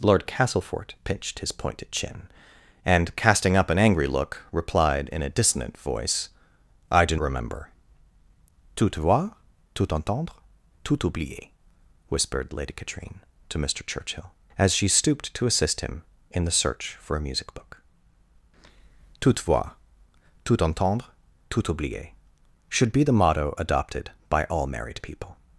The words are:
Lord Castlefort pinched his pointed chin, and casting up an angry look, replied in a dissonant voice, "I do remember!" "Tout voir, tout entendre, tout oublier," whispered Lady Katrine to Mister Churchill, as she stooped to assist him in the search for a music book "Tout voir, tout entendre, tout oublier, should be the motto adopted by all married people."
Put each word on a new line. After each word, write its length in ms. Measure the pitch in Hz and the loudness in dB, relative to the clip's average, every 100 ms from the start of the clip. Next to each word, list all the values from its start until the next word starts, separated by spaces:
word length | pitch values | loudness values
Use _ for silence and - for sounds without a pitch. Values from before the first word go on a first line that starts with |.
Lord 220 | 101 95 | 6 4
Castlefort 680 | - - 127 95 - - - - | 2 0 0 0 -4 -10 -10 -12
pinched 360 | - 98 - - | -8 -6 -6 -8
his 120 | 95 | -10
pointed 400 | - - - - | -6 -8 -8 -8
chin, 320 | - - - - - - - - _ | -8 -8 -12 -20 -20 -20 -20 -20 _
and 300 | - 87 85 | 2 2 2
casting 400 | - 113 101 95 | 2 2 4 4
up 140 | 95 87 | 4 4
an 80 | 85 | 4
angry 300 | 110 85 69 | 4 4 2
look, 360 | 67 71 - - | 0 -2 -8 -6
replied 580 | 85 - 92 78 69 71 | -6 0 2 4 2 -4
in 120 | 80 | -6
a 80 | 71 | -2
dissonant 480 | - 113 - 57 - | 2 2 0 -6 -8
voice, 520 | - 57 - - - _ _ _ _ _ _ | -6 -4 -4 -4 -6 _ _ _ _ _ _
"I 160 | 87 | 4
do 100 | 85 80 | 4 2
remember!" 500 | 73 65 58 - - _ _ _ _ _ _ _ _ _ _ | -2 -4 -6 -10 -14 _ _ _ _ _ _ _ _ _ _
"Tout 220 | - 104 - | 0 0 2
voir, 400 | 78 117 202 - _ _ _ | 2 4 2 -10 _ _ _
tout 180 | - 98 | -4 -2
entendre, 420 | 80 76 117 165 - _ _ _ _ | 0 -2 -4 -6 -12 _ _ _ _
tout 160 | - 143 | -4 0
oublier," 520 | 90 - 71 - - _ _ _ _ _ _ | 0 -2 -8 -10 -18 _ _ _ _ _ _
whispered 440 | - - 64 67 | -4 -2 -4 -6
Lady 200 | - 69 | -8 -8
Katrine 480 | - - - - 92 _ _ - | -10 -12 -12 -14 -18 _ _ -8
to 100 | 82 | -4
Mister 260 | 71 - | -4 -4
Churchill, 480 | - - - - - _ _ - | -8 -10 -8 -12 -14 _ _ 2
as 160 | 95 | 2
she 140 | - 98 | 4 2
stooped 440 | - - 147 - | 2 2 0 -4
to 120 | - 123 | -4 0
assist 360 | - - - | 2 0 -2
him 200 | - - _ _ _ | -6 -10 _ _ _
in 120 | 90 | -2
the 120 | 85 - | 0 0
search 400 | - - - - | 0 -4 -10 -12
for 160 | - 78 | -6 -4
a 40 | |
music 340 | 71 65 - | -2 -6 -8
book 260 | - - - _ _ _ _ _ _ _ _ - - - - - - | -16 -20 -20 _ _ _ _ _ _ _ _ -20 -20 -20 -20 -20 2
"Tout 180 | 135 120 | 2 4
voir, 380 | - 65 - - _ _ _ _ _ _ | 2 0 0 -14 _ _ _ _ _ _
tout 160 | - 120 | 0 2
entendre, 460 | 82 78 95 110 - _ _ _ _ | 2 2 0 0 -4 _ _ _ _
tout 160 | - | -4
oublier, 460 | - 78 73 - - - _ _ _ _ _ | -2 -4 -4 -8 -12 -20 _ _ _ _ _
should 220 | - 120 | 0 2
be 140 | 135 | 4
the 80 | 147 | 4
motto 420 | 117 85 80 - - | 6 4 4 -2 -2
adopted 540 | 85 71 - - - - _ | 0 0 0 -8 -10 -18 _
by 160 | 76 - | 0 2
all 200 | 165 139 | -2 -2
married 340 | 117 113 - | -6 -8 -12
people." 340 | - - - - _ | -14 -14 -16 -16 _